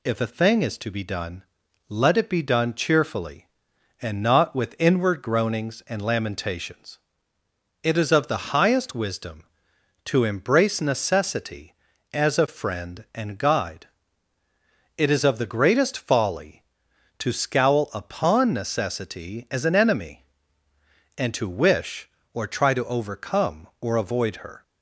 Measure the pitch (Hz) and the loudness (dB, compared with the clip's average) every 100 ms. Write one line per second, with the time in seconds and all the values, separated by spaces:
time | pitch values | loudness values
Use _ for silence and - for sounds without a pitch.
0 | - 113 117 - 180 226 131 - - 98 | -4 -4 -4 2 2 4 0 -4 -8 -8
1 | 92 92 82 92 _ _ _ _ _ 104 | -6 -6 -6 -10 _ _ _ _ _ 2
2 | 135 180 220 180 135 120 120 113 - 160 | 4 4 0 -4 0 0 0 -4 2 2
3 | 147 107 80 71 _ _ _ _ _ _ | 2 -4 -8 -12 _ _ _ _ _ _
4 | 113 101 110 135 165 131 117 - 165 185 | -6 -2 4 4 4 -2 -6 2 2 4
5 | 185 160 117 113 113 110 110 - - 113 | 2 -2 0 0 0 -2 -4 -10 -10 -6
6 | 104 117 110 101 107 87 - - - - | -2 0 -2 -4 -6 -6 -10 -16 -20 -20
7 | _ _ _ _ _ _ _ _ 160 160 | _ _ _ _ _ _ _ _ 0 0
8 | 151 156 - 110 - 143 190 254 247 120 | 4 4 2 -6 0 2 4 2 -2 -4
9 | 104 - 87 78 - _ _ _ _ _ | -4 -6 -12 -14 -20 _ _ _ _ _
10 | - 135 113 101 - 143 202 - 147 131 | 0 2 2 -2 4 4 6 0 -2 -2
11 | - 190 185 107 - 73 78 _ _ _ | 2 0 2 -6 -8 -16 -16 _ _ _
12 | _ 147 147 135 151 - 104 90 87 87 | _ 0 0 2 0 -2 -4 -4 -8 -12
13 | - - 104 98 143 156 85 82 - _ | -14 -10 -10 -2 2 2 -2 -10 -20 _
14 | _ _ _ _ _ _ _ _ _ - | _ _ _ _ _ _ _ _ _ -2
15 | 147 143 143 117 113 113 147 240 277 - | 0 4 2 0 -4 2 4 4 0 -4
16 | - 123 104 80 76 - _ _ _ _ | 2 2 2 -4 -12 -20 _ _ _ _
17 | _ _ 127 113 - 139 131 147 147 104 | _ _ -4 -4 -2 2 4 4 0 -6
18 | - - 156 226 254 120 95 - 98 - | -10 -2 2 4 2 -2 -4 -4 -4 -6
19 | 95 92 85 110 - 131 151 185 226 127 | -10 -10 -10 -10 -6 -4 2 2 2 0
20 | 82 - _ _ _ _ _ _ _ _ | -6 -16 _ _ _ _ _ _ _ _
21 | _ - 127 - 104 90 175 107 - - | _ -6 -6 -4 -6 2 2 2 -2 -14
22 | - _ _ 120 107 - 139 127 113 123 | -16 _ _ -8 -8 0 2 2 -2 -4
23 | 104 101 - 196 156 78 82 _ 120 113 | -4 -10 -2 0 0 -4 -20 _ -2 0
24 | 95 123 113 - - - _ _ | 0 0 -2 -4 -16 -18 _ _